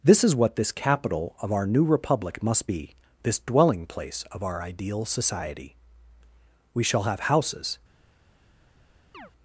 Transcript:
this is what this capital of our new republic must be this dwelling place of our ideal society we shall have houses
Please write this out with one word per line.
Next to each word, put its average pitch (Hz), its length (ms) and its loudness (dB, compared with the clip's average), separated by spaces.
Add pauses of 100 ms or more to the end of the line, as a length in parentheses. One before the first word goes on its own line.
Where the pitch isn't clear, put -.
this 190 200 8
is 196 120 4
what 117 200 2
this 110 160 -2
capital 95 720 -2
of 101 80 -6
our 98 160 -2
new 123 160 4
republic 139 580 0
must 113 260 0
be 80 300 -8 (280)
this - 180 -4
dwelling 123 440 2
place - 460 -10
of 95 140 -8
our 87 180 -6
ideal 98 420 -6
society 80 720 -6 (1000)
we 120 120 0
shall 107 180 0
have 98 160 -2
houses - 600 -2 (1700)